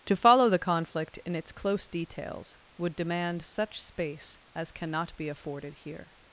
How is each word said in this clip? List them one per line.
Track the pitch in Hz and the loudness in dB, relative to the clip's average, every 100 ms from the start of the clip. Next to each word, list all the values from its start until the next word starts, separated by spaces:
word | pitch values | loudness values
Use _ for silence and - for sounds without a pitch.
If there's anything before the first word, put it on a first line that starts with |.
| - | 0
To | |
follow | 196 240 254 247 | 6 10 10 8
the | 180 | 4
conflict | 185 170 165 160 160 - - | 4 0 0 -4 -6 -8 -6
in | |
its | 170 - | -6 -6
close | - 196 196 - | -6 -2 -2 -4
details | 170 170 - 139 - - - - - | -6 -6 -8 -8 -10 -12 -18 -20 -6
would | 175 | -6
demand | 160 170 175 175 175 | -4 -4 -2 -2 -4
such | - - 220 - | -6 -4 -4 -4
space | - - 160 147 - - - | -8 -4 -6 -4 -8 -8 -10
as | 165 165 | -8 -8
cannot | - 165 156 170 - | -6 -4 -4 -4 -6
be | 151 | -8
afforded | 147 156 143 143 | -6 -8 -8 -10
here. | 143 147 156 - - - | -12 -14 -14 -16 -20 -20